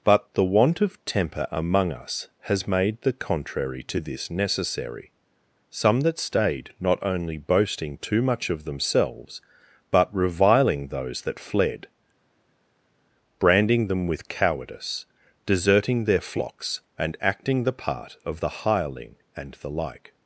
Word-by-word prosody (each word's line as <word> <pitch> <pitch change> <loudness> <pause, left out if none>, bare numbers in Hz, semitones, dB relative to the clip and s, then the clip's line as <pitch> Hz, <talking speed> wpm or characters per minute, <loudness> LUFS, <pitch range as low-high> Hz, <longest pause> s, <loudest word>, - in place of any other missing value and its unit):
But 105 0 +5
the 95 - +3
want 110 - +4
of 200 -2 0
temper 90 -6 -1
among 90 +3 +1
us 70 - -6
has 95 -2 -1
made 100 +3 +1
the 135 - +1
contrary 65 - -4
to - - -3
this - - -7
necessary: 100 +3 -2 0.6
some 110 +4 +3
that 165 +2 +1
stayed 75 - -1
not - - +2
only 85 -5 -2
boasting 80 -2 0
too 110 +3 0
much 125 -2 0
of 75 -2 -3
themselves, 70 -4 -1 0.5
but 90 +3 +4
reviling 90 - +4
those 65 -2 -5
that - - -5
fled, - - -1 1.5
branding 105 +5 +5
them 95 -2 -1
with 80 - -4
cowardice, 65 - -2 0.4
deserting 100 +5 +4
their 105 - +3
flocks, - - -5 0.2
and 80 0 -2
acting 125 +7 +1
the 130 +1 +1
part - - -7
of - - -6
the - - -5
hireling, 80 - -1 0.2
and 70 -1 -11
the - - -8
like. 80 -2 -7
95 Hz, 135 wpm, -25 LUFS, 80-110 Hz, 1.5 s, But